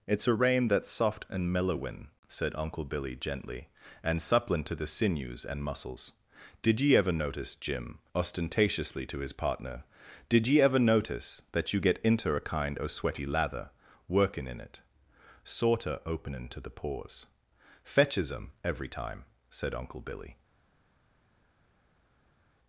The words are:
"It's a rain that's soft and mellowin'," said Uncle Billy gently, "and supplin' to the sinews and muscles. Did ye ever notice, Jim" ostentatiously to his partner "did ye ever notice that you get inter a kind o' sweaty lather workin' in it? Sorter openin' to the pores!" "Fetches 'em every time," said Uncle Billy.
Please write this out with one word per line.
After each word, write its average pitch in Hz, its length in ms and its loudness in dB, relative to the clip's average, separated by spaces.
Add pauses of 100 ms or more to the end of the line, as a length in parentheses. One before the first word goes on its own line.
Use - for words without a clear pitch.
"It's 104 200 4
a 120 60 6
rain 127 340 4
that's 101 220 4
soft - 400 0
and 90 220 0
mellowin'," 73 560 0 (200)
said - 280 -2
Uncle 80 300 -4
Billy 69 300 -4
gently, 64 520 -8 (340)
"and 82 180 0
supplin' 87 440 2
to - 100 -4
the 78 140 -4
sinews 69 580 0
and 71 180 -6
muscles. 67 500 -6 (500)
Did 113 180 4
ye 143 140 6
ever 95 160 6
notice, 71 440 -4
Jim" - 440 -6 (160)
ostentatiously 87 920 0
to 71 140 -6
his 67 120 -4
partner 64 520 -4 (440)
"did 117 200 4
ye 143 120 6
ever 135 200 6
notice 110 720 2
that - 200 -2
you 101 80 2
get 90 240 4
inter 113 320 4
a 73 80 0
kind 71 380 -2
o' 73 80 -2
sweaty 73 380 -2
lather 69 460 -2 (360)
workin' 90 400 2
in 60 140 -10
it? - 180 -18 (640)
Sorter 113 600 0
openin' 69 420 -6
to 69 140 -10
the - 80 -10
pores!" - 560 -8 (580)
"Fetches 98 480 2
'em 55 220 -8 (100)
every 69 240 -2
time," 55 380 -8 (240)
said - 240 -4
Uncle 64 260 -8
Billy. 50 380 -10 (2250)